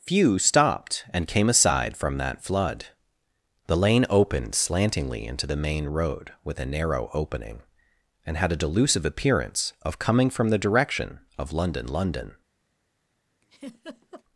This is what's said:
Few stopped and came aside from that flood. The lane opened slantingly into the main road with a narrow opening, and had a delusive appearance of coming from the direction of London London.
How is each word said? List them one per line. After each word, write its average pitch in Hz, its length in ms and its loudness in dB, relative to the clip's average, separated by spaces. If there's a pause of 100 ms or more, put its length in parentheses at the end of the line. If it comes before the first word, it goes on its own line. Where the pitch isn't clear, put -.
Few 156 380 4
stopped - 720 2
and 85 140 0
came 104 200 2
aside 67 480 2
from 69 220 -4
that 67 260 -4
flood. 95 440 -2 (800)
The 82 100 2
lane 101 320 4
opened 71 460 2
slantingly 87 720 0
into - 200 -8
the 73 100 -2
main 76 300 -2
road 78 460 -4 (100)
with - 160 -8
a 64 80 -6
narrow 71 460 -2
opening, 58 480 -6 (640)
and 80 120 -4
had 85 140 0
a 80 120 0
delusive 85 420 2
appearance 76 800 -2
of 80 160 -6
coming 127 320 2
from 117 180 0
the 110 100 2
direction 104 600 0 (180)
of 69 140 -8
London 76 340 -2
London. 71 500 -4 (2000)